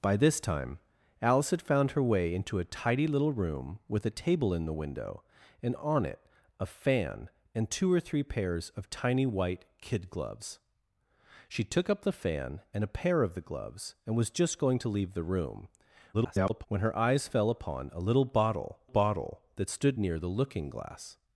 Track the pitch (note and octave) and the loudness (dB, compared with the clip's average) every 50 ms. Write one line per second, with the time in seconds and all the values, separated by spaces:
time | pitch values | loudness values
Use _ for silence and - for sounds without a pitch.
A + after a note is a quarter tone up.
0 | - G2 G2+ G#2 C#3 D#3+ D3 - - G#2 E2 C#2+ C2 B1 C#2+ - _ _ _ _ | 4 2 4 6 6 4 4 2 -2 -2 -2 -2 -2 -6 -8 -12 _ _ _ _
1 | _ _ _ _ A2+ A#2 B2+ C3+ D3 - F#3 E3 - - C#3 C#3 C#3 C3+ - D3 | _ _ _ _ 2 4 4 4 4 0 -2 -4 0 2 4 4 4 2 2 2
2 | C3+ A#2+ A2 F#2+ F2 E2+ F2 F#2 G2+ - - F#2 F2 - - - - A#2+ A#2+ C3 | 2 4 4 4 2 2 0 -2 -2 -2 -2 -2 -2 -4 -8 -2 0 0 2 2
3 | D3+ E3 C#3+ C#3 D3 D#3 C#3+ A2+ F#2 E2 D2+ C2+ C2 C2+ F#2 - _ - G#2+ G#2 | 0 0 2 2 0 0 0 0 0 0 -2 -4 -6 -8 -10 -12 _ -4 -4 -2
4 | - A2 - - - E3+ F3+ E3 C3+ G2 F2+ E2 D#2+ D#2+ D#2 D#2 D2+ D2 C2+ C2 | -2 -2 -6 -2 0 0 2 2 2 2 2 0 0 -2 -2 -4 -4 -6 -6 -6
5 | G#1+ G1+ G1+ - _ _ _ - - - _ _ - B2 - - - D3+ D#3 C#3+ | -8 -8 -10 -12 _ _ _ -20 -20 -20 _ _ -4 -4 -4 -2 -2 0 2 2
6 | G2 C2+ - - _ _ _ _ _ _ _ - F#2+ - - - - C#3+ C3+ A#2+ | 2 0 -4 -10 _ _ _ _ _ _ _ -8 -8 -8 -8 -2 0 2 2 2
7 | F2 C2 G1+ G#1 - - _ _ _ _ _ A2 A2+ - - - F#3+ F#3 F3+ E3+ | 0 -2 -4 -8 -12 -16 _ _ _ _ _ -2 -2 -2 0 0 2 4 4 2
8 | - - - D3 C#3+ - - A#2 G2 F2+ E2+ E2+ F2 - _ - G2 _ - - | 2 0 -2 -2 -2 0 -2 -2 0 0 0 -2 -4 -6 _ -12 -10 _ -8 -2
9 | - B2 B2+ C3 C3+ B2+ G#2+ F#2+ F#2 F2+ F#2 - - _ _ _ - - B2+ G2+ | 0 2 2 4 2 2 2 0 0 0 -2 -4 -8 _ _ _ -6 -4 -4 -4
10 | F2+ F#2 - F2 C2+ G#1 G1+ - - - - _ _ _ _ _ _ _ _ _ | -4 -6 -6 -6 -6 -6 -8 -10 -12 -14 -14 _ _ _ _ _ _ _ _ _
11 | _ _ _ _ _ _ - - - _ - - A2 - - F3 F3+ - G#3 - | _ _ _ _ _ _ -20 -20 -20 _ -4 -4 -4 0 0 0 2 2 -2 0
12 | - G3+ - - - F2+ D#2+ C#2+ C2 B1+ C#2+ F2+ - _ - G#2 G#2+ G#2 - - | 0 -4 -4 -2 -2 -2 -2 -2 -4 -6 -8 -12 -14 _ -4 -4 -4 -4 -4 -4
13 | - F3 F3 D#3+ A#2+ F2+ F2 F#2 D#2 - D2+ B1+ G1+ G#1+ B1 G2 - - - _ | 0 0 2 2 2 0 -2 -8 -10 -8 -8 -8 -8 -10 -12 -12 -14 -14 -16 _
14 | _ A2+ A2 A#2 A#2 - - - F3 E3 - - D3 C3 B2+ A#2+ - A#2 G2+ G2+ | _ -2 0 0 0 0 2 0 0 0 2 0 2 2 2 2 0 0 0 0
15 | G2 F2+ G2 F2 E2 E2 F#2+ F#2 D#2+ B1+ G#1 G1+ C2+ - _ _ _ _ _ - | 0 -2 -2 -6 -2 0 0 0 0 -2 -6 -10 -14 -18 _ _ _ _ _ -20
16 | - - - G#2+ A#2 - - G2 F#2+ F#2 - - - _ A2 F#2+ G#2 A2 - G#2 | -20 -4 0 0 0 2 2 0 2 2 0 -4 -4 _ -2 0 2 0 2 2
17 | A2+ A#2+ C3+ C#3+ - - - A#2 G#2 A2+ A#2 - - F2 C#2+ C2 C2+ C#2 - E2+ | 2 4 2 2 0 0 0 2 2 2 0 -2 -6 -8 -6 -6 -8 -8 -6 -4
18 | F2 G#2 A#2+ C3+ C3+ B2 - A2 G#2+ A2 G#2 - - - - _ _ _ - G#2 | 0 4 4 4 4 4 4 4 4 4 0 -2 -6 -8 -10 _ _ _ 2 2
19 | G2+ G#2 G#2 D#2 - G1+ - - _ _ _ - G2 - - - - C#3 C3 A2+ | 2 4 0 -2 -4 -8 -10 -14 _ _ _ -4 -4 -4 -2 2 2 2 2 2
20 | G2+ F#2 E2 D#2+ E2 F2+ F#2+ A2 C#3 C#3 - G2 D2+ C#2 B1+ - G1+ - - - | 0 0 0 -2 -2 -2 0 -2 -2 -2 -2 -6 -6 -6 -8 -10 -10 -10 -14 -14
21 | - - - _ _ _ _ | -16 -18 -18 _ _ _ _